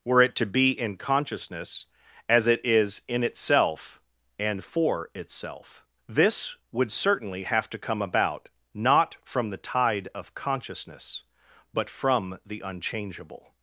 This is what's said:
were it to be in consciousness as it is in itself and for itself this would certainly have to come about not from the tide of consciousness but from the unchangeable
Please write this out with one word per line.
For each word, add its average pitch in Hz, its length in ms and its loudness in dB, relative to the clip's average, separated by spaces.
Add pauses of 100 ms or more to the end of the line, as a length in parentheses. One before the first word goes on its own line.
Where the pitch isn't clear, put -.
were 123 180 6
it 123 140 6
to 120 100 2
be 131 260 2
in 110 260 -4
consciousness 104 880 -2 (420)
as 113 200 6
it 117 180 4
is 110 420 2
in 120 160 -2
itself 117 760 0 (380)
and 104 240 -2
for 117 520 -2
itself - 720 -8 (220)
this 160 480 2 (160)
would 120 200 0
certainly 104 520 -2
have 110 280 -2
to 113 60 -8
come 107 240 -4
about 92 480 -2 (240)
not 139 520 2
from 117 240 -2
the 98 80 -6
tide 110 580 -2
of 95 200 -12
consciousness - 880 -8 (500)
but - 160 -2
from 104 560 0
the 104 160 -10
unchangeable 92 880 -8 (140)